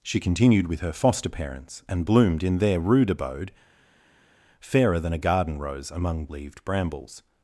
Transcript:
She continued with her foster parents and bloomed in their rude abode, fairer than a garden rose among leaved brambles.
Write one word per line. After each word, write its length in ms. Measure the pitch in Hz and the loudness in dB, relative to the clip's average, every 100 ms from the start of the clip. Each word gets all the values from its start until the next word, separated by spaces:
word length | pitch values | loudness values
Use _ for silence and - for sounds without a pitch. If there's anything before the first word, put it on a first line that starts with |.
She 160 | - 104 | -2 -2
continued 480 | 95 87 123 104 87 | 0 4 6 6 2
with 140 | 80 | -4
her 100 | 87 | -6
foster 380 | - 131 - - | 0 0 0 -6
parents 540 | - 71 65 73 - - | -8 -10 -10 -16 -20 -6
and 180 | 90 | -4
bloomed 380 | 80 113 107 80 | 4 4 4 2
in 140 | 92 90 | 0 2
their 220 | 104 90 | 2 2
rude 300 | 87 131 110 | 2 4 2
abode, 420 | 76 67 69 98 _ _ _ _ _ _ _ _ _ _ _ | 0 -4 -8 -12 _ _ _ _ _ _ _ _ _ _ _
fairer 400 | - 135 120 85 | -2 2 4 2
than 140 | 82 | 0
a 40 | 82 | -2
garden 420 | 85 92 82 73 | 0 0 0 -4
rose 320 | 71 69 71 | -8 -8 -10
among 340 | 82 87 80 76 | -4 -2 -4 -6
leaved 340 | 73 71 - | -10 -12 -12
brambles. 580 | - 95 87 73 62 - _ _ | -4 -2 -2 -6 -14 -20 _ _